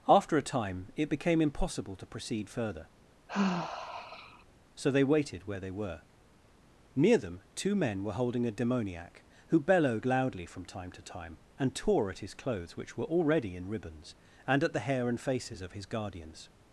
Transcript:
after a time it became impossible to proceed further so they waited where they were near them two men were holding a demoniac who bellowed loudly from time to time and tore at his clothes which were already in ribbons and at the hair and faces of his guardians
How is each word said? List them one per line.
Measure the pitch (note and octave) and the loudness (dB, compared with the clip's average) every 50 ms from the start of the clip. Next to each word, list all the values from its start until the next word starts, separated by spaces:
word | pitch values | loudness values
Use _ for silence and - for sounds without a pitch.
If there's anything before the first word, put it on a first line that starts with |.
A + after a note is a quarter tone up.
| _ | _
after | - E3 G3 - - E3+ | 10 8 8 8 6 2
a | D3 | 2
time | B2+ - - B2+ G#2+ G2 F#2 F2+ F2+ - - | 2 2 -2 -2 -2 -2 -4 -6 -8 -8 -2
it | - D#3 D3+ | -2 0 0
became | D#3+ C#3 - F3 E3+ D#3+ | -2 0 2 4 4 6
impossible | D#3 D3+ - - F#3+ E3+ - - G2+ - F#2+ | 4 4 4 2 0 0 0 -6 -6 -8 -10
to | - - | -12 -12
proceed | - - A2+ - - B2 G#2+ G2+ - | -12 -10 -10 -6 -4 -4 -4 -4 -4
further | - B2 A#2 G#2+ F2 D#2 D#2+ - - - - - - - - - - G3 G3 F#3+ F3+ E3+ E3 - - - - - - - - - - - - - - - - - - - - - - | -4 -4 -4 -4 -4 -8 -14 -16 -20 -20 -20 -20 -20 -20 -14 -6 0 2 2 2 2 0 -4 -6 -8 -10 -10 -10 -12 -12 -14 -14 -16 -18 -18 -20 -20 -20 -20 -20 -20 -20 -20 -20 -18
so | - - D3 | -2 0 2
they | B2+ C#3 C#3 | 4 4 4
waited | C3 D3+ D#3 C#3 - - F2 F2 | 6 4 2 2 0 -6 -10 -8
where | G2+ G2+ F#2+ | -8 -8 -6
they | F#2 F#2+ | -6 -6
were | F2+ G2+ G#2+ F#2 E2 D#2 - - _ _ _ - _ - _ - - - - - - - - _ - | -6 -4 -4 -6 -6 -10 -12 -20 _ _ _ -20 _ -20 _ -20 -20 -20 -20 -20 -20 -20 -20 _ 0
near | C3 D3+ G#3+ A#3+ | 4 6 6 6
them | E3+ G#2+ F2 F2 F2+ - _ - | 4 2 -4 -10 -10 -14 _ -12
two | - - F#3 G#3 | -4 -2 0 2
men | G3 D#3+ A#2 G2+ F#2+ | 2 2 0 0 -2
were | G2 G#2+ G2 | -4 -4 -2
holding | A#2 B2+ B2 A#2 B2 A#2+ | 0 0 0 2 0 0
a | A#2+ | 0
demoniac | G#2+ A2+ A#2+ A#2+ B2+ B2 A2 G2 F2 E2 F2 - - - - - - - - | 0 0 0 2 2 0 0 -4 -6 -10 -12 -16 -18 -20 -20 -20 -20 -20 -2
who | - D#3+ E3 | 2 2 2
bellowed | C#3+ - F#3+ F3+ D3+ C3 A2+ G#2+ G#2+ | 6 6 6 6 6 4 2 0 0
loudly | B2 B2+ C3 C3 C3 G2+ F#2 E2+ | 2 2 2 2 0 -2 -6 -12
from | - - F#2 F2 | -10 -12 -14 -14
time | - - G2 F2+ F2+ | -12 -10 -10 -10 -10
to | F2 - | -12 -14
time | - - - F#2 E2 E2+ D#2+ - - - - | -16 -14 -12 -12 -10 -12 -14 -16 -20 -20 -6
and | - C#3 B2+ - | -2 -2 -2 -2
tore | - - G#3+ G3+ D#3 A2 F#2+ | 0 2 2 4 4 2 0
at | F2+ - | -4 -8
his | G#2+ F#2+ - | -10 -12 -12
clothes | - - C#3 A#2 F#2 E2+ D#2+ - | -8 -4 -4 -4 -4 -6 -8 -10
which | - - - - | -12 -12 -10 -6
were | A#2 B2 | -6 -4
already | - D#3 F3+ E3+ C#3+ D#3 E3 C3+ F#2+ F2+ | 0 0 2 2 4 2 2 0 -2 -8
in | F2+ F2+ F#2+ | -8 -6 -6
ribbons | A2 G#2+ - E2 D#2 D#2 D#2 - - - - - - - - - | -6 -6 -6 -10 -14 -14 -18 -20 -20 -20 -20 -20 -20 -10 0 0
and | C3 C#3 D#3+ | 2 2 2
at | E3 | 0
the | D#3+ D3 | 0 -2
hair | G#2+ C#3 C3+ B2+ B2 B2 | -2 0 0 0 2 0
and | A#2+ A2+ | 0 0
faces | - C#3 C3 B2 - - A#2 E2+ | 0 -2 -2 -2 -2 -6 -10 -10
of | F#2 F2 | -10 -10
his | - G2+ F#2+ | -10 -12 -10
guardians | - - A2+ G#2+ G2+ - E2+ D#2+ D#2+ E2 - - - _ - - - | -6 -6 -4 -4 -6 -8 -10 -14 -14 -16 -18 -20 -20 _ -20 -20 -20